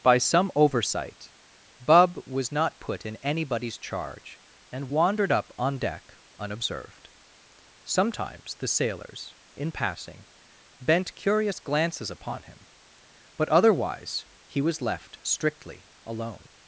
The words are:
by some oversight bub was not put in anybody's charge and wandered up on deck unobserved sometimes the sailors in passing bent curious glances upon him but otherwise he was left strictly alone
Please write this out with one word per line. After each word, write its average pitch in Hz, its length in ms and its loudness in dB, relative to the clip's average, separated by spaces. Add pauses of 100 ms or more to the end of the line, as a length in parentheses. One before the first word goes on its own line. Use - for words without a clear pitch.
by 123 140 8
some 190 380 2
oversight 127 760 0 (480)
bub 175 460 6
was 131 260 -4
not 147 280 -2
put - 260 -6
in 107 180 -6
anybody's 131 540 -2
charge - 600 -8 (320)
and 131 200 -6
wandered 180 420 2
up 110 260 0
on 135 220 0
deck 87 360 -6 (240)
unobserved 101 720 -8 (760)
sometimes - 720 -2
the 131 80 -4
sailors - 680 -4 (200)
in 156 160 -4
passing 92 540 -6 (560)
bent 160 340 2
curious 208 440 0
glances 147 520 -2
upon - 320 -8
him - 240 -20 (680)
but - 140 0
otherwise 151 760 2 (200)
he - 160 -2
was 156 200 0
left - 420 -4
strictly - 640 -4 (180)
alone 113 440 -8 (180)